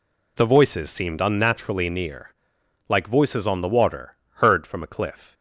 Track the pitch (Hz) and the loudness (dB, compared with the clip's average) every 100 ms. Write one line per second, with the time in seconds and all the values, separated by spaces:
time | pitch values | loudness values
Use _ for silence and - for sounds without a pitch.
0 | _ _ _ - 117 139 139 - 76 - | _ _ _ -2 4 6 4 0 -8 -6
1 | 87 80 95 104 113 117 - 95 87 90 | -6 -2 -2 0 0 -2 -4 -4 -2 -4
2 | 85 65 - _ _ _ _ _ _ 101 | -6 -10 -20 _ _ _ _ _ _ -2
3 | 101 127 143 120 98 95 90 120 104 71 | 2 0 2 0 -2 -2 0 2 2 -2
4 | 62 _ _ - 117 90 - 90 78 - | -16 _ _ 2 2 2 -2 -12 -10 -8
5 | 90 - - _ | -8 -8 -20 _